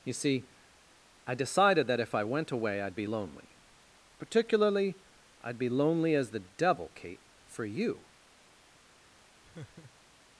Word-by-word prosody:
"You 125 - -5
see, 130 0 -1 0.8
I 125 - -2
decided 185 +10 +5
that 125 -1 +1
if 115 - -2
I 105 - +2
went 145 +9 -3
away 110 -5 -2
I'd 100 -2 -6
be 105 -2 -5
lonely. 100 -9 -8 0.6
Particularly, 210 -4 +2 0.4
I'd 120 0 -9
be 125 - 0
lonely 155 +5 +2
as 135 -6 0
the 110 +1 -6
devil, 95 0 -1
Kate, - - -15 0.2
for 115 - -9
you!" 105 - -4
125 Hz, 125 wpm, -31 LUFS, 110-160 Hz, 0.8 s, decided